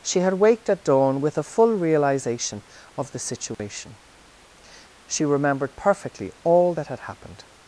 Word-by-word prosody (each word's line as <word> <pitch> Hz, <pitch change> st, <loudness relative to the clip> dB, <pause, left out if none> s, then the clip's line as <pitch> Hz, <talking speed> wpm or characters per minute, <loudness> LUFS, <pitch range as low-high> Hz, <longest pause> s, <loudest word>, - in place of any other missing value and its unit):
She 185 Hz, -, 0 dB
had 190 Hz, +1 st, +1 dB
waked 220 Hz, +3 st, +4 dB
at 200 Hz, -2 st, 0 dB
dawn 135 Hz, -2 st, +3 dB
with 150 Hz, +1 st, -2 dB
a 155 Hz, -, 0 dB
full 225 Hz, +10 st, +3 dB
realization 140 Hz, -, 0 dB, 0.3 s
of -, -, -7 dB
the -, -, -10 dB
situation. 105 Hz, -2 st, -9 dB, 1.1 s
She 155 Hz, -, -1 dB
remembered 140 Hz, -1 st, 0 dB
perfectly 190 Hz, -, -2 dB
all 175 Hz, +1 st, +5 dB
that 155 Hz, -4 st, -6 dB
had 125 Hz, -4 st, -10 dB
happened. -, -, -16 dB
150 Hz, 150 wpm, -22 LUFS, 135-185 Hz, 1.1 s, all